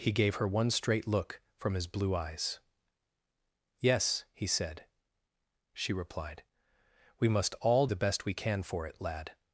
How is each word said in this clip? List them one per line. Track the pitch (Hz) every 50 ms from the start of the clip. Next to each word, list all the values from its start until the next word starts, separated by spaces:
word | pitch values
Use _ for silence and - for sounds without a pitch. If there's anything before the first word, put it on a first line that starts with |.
He | - 123
gave | 101 110 107 101 98
her | - 110
one | 98 98 107 117 120
straight | - - - - 110 110 -
look | 110 104 98 90 _ - - _ _ _ _
from | - 107 98
his | 92 87
blue | 85 - 104 101 95 92
eyes. | 87 80 78 80 82 - - - - _ _ _ _ _ _ _ _ _ _ _ _ _ _ _ _ _ _ _ _ _ _ _ _
"Yes," | - 123 127 110 - - - - - _ _
he | - 101
said," | 92 - - 92 80 76 - - _ _ _ _ _ _ _ _ _ _ _ _ _ _ _ _ _ _
"She | - - -
replied, | 101 92 87 - - 80 78 73 73 - _ _ _ _ _ _ _ _ _ _ _ _ _ _ _ _
"we | 117 113
must | 110 104 95 - -
all | - - 117 120 131 143
the | 127 104
best | 87 104 101 98 - -
we | 101 95
can | - - 110 104 98
for | 92 - - 87 80
it, | 78 - _
lad." | 98 85 80 78 80 - - _ _ _